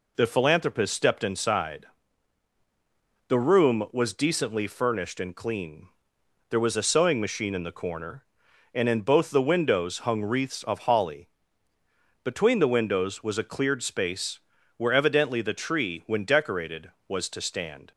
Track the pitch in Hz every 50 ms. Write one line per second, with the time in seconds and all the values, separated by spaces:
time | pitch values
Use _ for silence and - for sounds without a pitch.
0 | _ _ _ - 123 - - 131 123 143 165 175 165 143 - - 104 - - -
1 | - 131 - - - 101 95 - - 117 107 95 82 78 73 67 - - _ _
2 | _ _ _ _ _ _ _ _ _ _ _ _ _ _ _ _ _ _ _ _
3 | _ _ _ _ _ _ 131 123 120 147 190 196 165 131 120 110 104 - - 123
4 | 120 110 - - 143 165 160 - 139 110 110 110 104 98 - - 127 123 117 101
5 | 87 - - - 95 90 87 - - 117 113 101 90 78 76 80 90 - _ _
6 | _ _ _ _ _ _ _ _ _ _ 120 113 113 113 107 107 104 - - 156
7 | 170 180 151 117 104 95 - - 107 101 98 92 85 85 - - - 90 85 82
8 | 82 82 120 139 _ _ _ _ _ _ _ _ _ _ - 123 117 120 117 113
9 | 98 131 139 165 160 - - 139 131 139 175 180 160 131 107 90 87 90 - -
10 | - 123 113 107 104 101 120 131 135 127 - - - 113 101 - - - 120 110
11 | 98 80 73 71 - _ _ _ _ _ _ _ _ _ _ _ _ _ _ _
12 | _ _ _ _ _ 127 - - 196 233 254 208 156 127 120 120 113 101 101 95
13 | 92 98 98 - - 110 101 110 107 _ - - 139 139 139 123 - - _ 117
14 | 98 87 90 - - - - - _ _ _ _ _ _ _ _ 113 120 123 135
15 | 143 151 - 147 151 123 131 117 110 107 101 - - - 160 160 123 90 85 80
16 | _ - 110 107 101 95 139 151 151 - 98 90 82 80 82 80 80 - _ _
17 | _ _ 95 92 - - - - - - - 98 87 78 73 69 62 - _